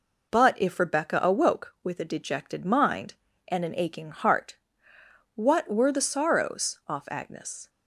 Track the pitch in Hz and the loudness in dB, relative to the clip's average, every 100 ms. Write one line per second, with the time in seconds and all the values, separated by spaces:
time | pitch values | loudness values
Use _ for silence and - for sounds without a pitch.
0 | _ _ _ 226 254 - 185 - 165 151 | _ _ _ 6 6 6 -2 0 0 0
1 | 160 170 180 202 320 - - _ 180 175 | 0 2 2 4 2 2 -8 _ -10 -8
2 | 165 156 - 139 - 147 165 190 - 85 | -6 -6 -4 -6 -6 -8 0 2 2 0
3 | 208 _ _ _ - 180 170 - 175 - | -8 _ _ _ -6 -4 -2 -2 -4 -4
4 | 156 - 220 - - - _ _ _ - | -14 -2 0 0 -2 -20 _ _ _ -20
5 | - _ _ - 226 294 - 214 269 277 | -20 _ _ -2 2 2 0 0 2 0
6 | - 277 320 202 80 - - - - 143 | -4 -2 0 0 0 -4 -6 -8 -8 -10
7 | - 143 - - - - - _ | -6 -10 -10 -14 -14 -16 -18 _